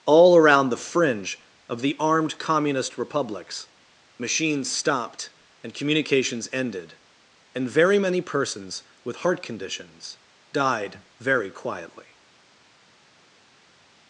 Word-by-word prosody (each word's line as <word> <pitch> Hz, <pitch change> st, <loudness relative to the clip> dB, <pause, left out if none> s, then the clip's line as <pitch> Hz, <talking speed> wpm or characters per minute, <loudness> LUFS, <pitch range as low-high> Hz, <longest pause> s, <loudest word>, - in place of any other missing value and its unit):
All 170 Hz, +4 st, +9 dB
around 145 Hz, -5 st, +8 dB
the 120 Hz, -1 st, -4 dB
fringe 120 Hz, -, -1 dB, 0.3 s
of 120 Hz, -1 st, -7 dB
the 140 Hz, +3 st, 0 dB
armed 155 Hz, 0 st, +1 dB
Communist 145 Hz, -5 st, -1 dB
republics -, -, -6 dB, 0.5 s
machines 150 Hz, -4 st, -1 dB
stopped -, -, -2 dB, 0.3 s
and 115 Hz, -2 st, -13 dB
communications 135 Hz, -5 st, 0 dB
ended 130 Hz, -5 st, -6 dB, 0.6 s
and 130 Hz, 0 st, -4 dB
very 175 Hz, -, +5 dB
many 180 Hz, -2 st, 0 dB
persons 105 Hz, -, -5 dB, 0.2 s
with -, -, -9 dB
heart -, -, -1 dB
conditions -, -, -11 dB, 0.3 s
died 115 Hz, -9 st, -1 dB, 0.2 s
very 125 Hz, -6 st, 0 dB
quietly. -, -, -12 dB
140 Hz, 100 wpm, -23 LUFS, 120-155 Hz, 0.6 s, All